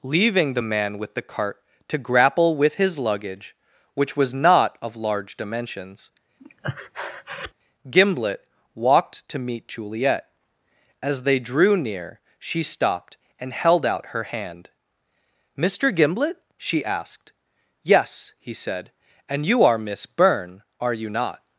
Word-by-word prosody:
Leaving 165 Hz, -, +3 dB
the 120 Hz, -, 0 dB
man 105 Hz, -2 st, -2 dB
with 105 Hz, 0 st, -9 dB
the -, -, -4 dB
cart -, -, -6 dB, 0.3 s
to 155 Hz, -, -2 dB
grapple 135 Hz, +6 st, +4 dB
with 150 Hz, +1 st, +2 dB
his 190 Hz, -5 st, +1 dB
luggage, 105 Hz, -4 st, -5 dB, 0.4 s
which 140 Hz, 0 st, -1 dB
was 135 Hz, -3 st, +1 dB
not 170 Hz, +7 st, +5 dB
of 115 Hz, 0 st, -8 dB
large 105 Hz, -3 st, -4 dB
dimensions, 105 Hz, -4 st, -8 dB, 1.8 s
Gimblet 195 Hz, -, +4 dB, 0.3 s
walked -, -, +2 dB
to 145 Hz, -, -5 dB
meet 125 Hz, -3 st, -7 dB
Juliet. 110 Hz, +4 st, -2 dB, 0.7 s
As 140 Hz, -1 st, -3 dB
they 135 Hz, 0 st, +3 dB
drew 135 Hz, -, +3 dB
near, 100 Hz, -, -6 dB, 0.2 s
she 165 Hz, -1 st, -3 dB
stopped 145 Hz, -, 0 dB, 0.2 s
and 125 Hz, 0 st, -9 dB
held 170 Hz, +2 st, +3 dB
out -, -, -3 dB
her 115 Hz, -, -2 dB
hand. 90 Hz, -7 st, -9 dB, 0.9 s
"Mister 195 Hz, -, +2 dB
Gimblet?" 200 Hz, -, +2 dB, 0.2 s
she -, -, -2 dB
asked. -, -, -6 dB, 0.5 s
"Yes," -, -, +3 dB
he -, -, -10 dB
said; -, -, -4 dB, 0.4 s
"and 140 Hz, +2 st, -2 dB
you 235 Hz, +3 st, +4 dB
are 115 Hz, -, +7 dB
Miss 105 Hz, -2 st, -5 dB
Byrne, 100 Hz, -, +2 dB, 0.2 s
are 120 Hz, 0 st, -1 dB
you 110 Hz, -1 st, -7 dB
not?" 120 Hz, +4 st, -4 dB
125 Hz, 135 wpm, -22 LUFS, 110-165 Hz, 1.8 s, are